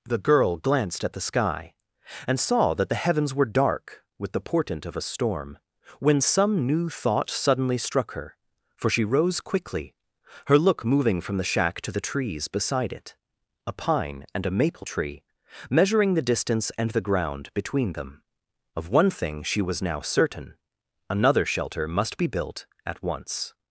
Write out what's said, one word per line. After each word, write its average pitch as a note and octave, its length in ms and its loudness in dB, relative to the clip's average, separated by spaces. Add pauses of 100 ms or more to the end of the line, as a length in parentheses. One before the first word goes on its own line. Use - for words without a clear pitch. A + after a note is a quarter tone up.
The A#2 120 0
girl G#2+ 400 4
glanced A#2+ 460 0
at F#2 100 -2
the F#2+ 80 -8
sky E2+ 520 -2 (540)
and C3 120 2
saw F#3 340 2
that F#2 160 0
the G#2+ 140 -2
heavens D3+ 320 2
were C3 260 2
dark - 440 0 (140)
with G2+ 140 -4
the G2+ 80 0
portent F#2+ 460 -2
of E2+ 100 -6
a E2 60 -2
storm, D2+ 560 -4 (420)
when C#3+ 220 4
some G3 440 2
new D#3+ 240 0
thought A#2 400 0
suddenly B2+ 480 2
struck - 340 -2
her, D2+ 240 -10 (400)
for A#2 140 0
she A2+ 140 2
rose D#3 360 2
quickly, - 540 -4 (520)
her C#3+ 120 8
look E3+ 260 4
moving A#2+ 360 4
from G2 180 -2
the F2+ 60 -2
shack F2 380 0
to - 100 -8
the G2+ 80 -2
trees G2+ 480 -4
beside A#2+ 440 -2
it, - 240 -14 (500)
a G2+ 60 -6
pine D2 520 -2 (100)
and F#2+ 120 -4
a E2+ 60 0
maple C#3 340 0
tree, D2 400 -6 (480)
measuring G3 440 4
the C#3+ 140 0
distance A2+ 480 0
and A2+ 140 -2
the G#2+ 100 0
ground E2+ 520 -2
between G#2 400 -2
them. C#2+ 300 -10 (520)
Of E2 140 -6
one E3+ 220 4
thing D2+ 320 -6
she - 180 -2
was F2 200 -2
now D#2+ 200 -2
certain, - 540 -2 (540)
another G#2+ 360 4
shelter D#2 420 -4
must F#2 300 -2
be F3 100 0
built E2 400 -6 (180)
at - 180 -8
once. - 520 -6 (160)